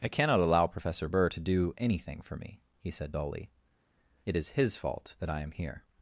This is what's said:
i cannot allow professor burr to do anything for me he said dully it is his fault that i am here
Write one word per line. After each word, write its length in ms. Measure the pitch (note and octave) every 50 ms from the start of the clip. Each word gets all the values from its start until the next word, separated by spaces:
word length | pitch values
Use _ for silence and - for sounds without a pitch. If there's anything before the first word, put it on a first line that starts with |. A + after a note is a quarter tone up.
| -
i 60 | A2+
cannot 300 | - - D3 D#3 C3 G2
allow 260 | F2 E2 E2 E2+ E2+
professor 420 | E2+ - - - F2 D#2+ - -
burr 220 | D#2 F2+ F#2+ F2+
to 140 | E2 - F2
do 320 | D#2+ F#2 F#2 F#2 F2+ F2 -
anything 460 | - A#2+ A#2+ G2+ F2 - - D2+ D#2+
for 160 | - - D#2+
me 240 | D#2 - - - - _ _ _
he 120 | _ _ F2+
said 220 | E2 - D#2+ D2
dully 400 | D2+ D2+ D2 C#2+ - - F#2+ - _ _ _ _ _ _ _ _ _ _ _ _ _ _ _
it 120 | - -
is 220 | - - - -
his 180 | C#3+ C#3 A2+ -
fault 400 | - - C#2 - - _ - - _
that 100 | E2 D#2+
i 120 | D2+ D2+
am 100 | D2 D2
here 340 | - - F2 C#2+ C2 - _ _ _ _